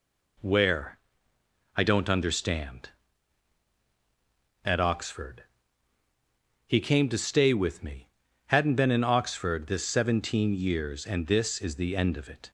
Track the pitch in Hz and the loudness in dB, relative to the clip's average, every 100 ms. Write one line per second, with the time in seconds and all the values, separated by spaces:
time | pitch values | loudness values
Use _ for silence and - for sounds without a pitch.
0 | _ _ _ _ 101 104 95 80 73 - | _ _ _ _ 2 4 4 2 -4 -16
1 | _ _ _ _ _ _ _ - 98 104 | _ _ _ _ _ _ _ 0 2 2
2 | 92 95 87 - - 82 73 64 - _ | 2 0 0 -2 -4 -4 -6 -14 -20 _
3 | _ _ _ _ _ _ _ _ _ _ | _ _ _ _ _ _ _ _ _ _
4 | _ _ _ _ _ _ 101 87 87 85 | _ _ _ _ _ _ -2 2 2 0
5 | - - 67 - - _ _ _ _ _ | -8 -12 -14 -16 -20 _ _ _ _ _
6 | _ _ _ _ _ _ _ 120 - 143 | _ _ _ _ _ _ _ 0 2 2
7 | 139 117 - 151 139 113 87 - 76 69 | 2 -2 0 2 4 2 0 -4 -12 -12
8 | - _ _ _ _ 139 151 127 131 120 | -18 _ _ _ _ 2 4 2 2 2
9 | 120 123 - - 90 82 78 95 - 123 | 2 0 0 -6 -4 -4 -4 -4 0 0
10 | 113 113 - 110 107 98 92 82 73 71 | 2 0 0 0 0 0 0 -2 -4 -8
11 | - 92 82 104 110 - 90 76 90 92 | -4 -4 2 2 2 -4 -6 -4 -2 0
12 | 92 73 - - - | 0 -2 -10 -18 -20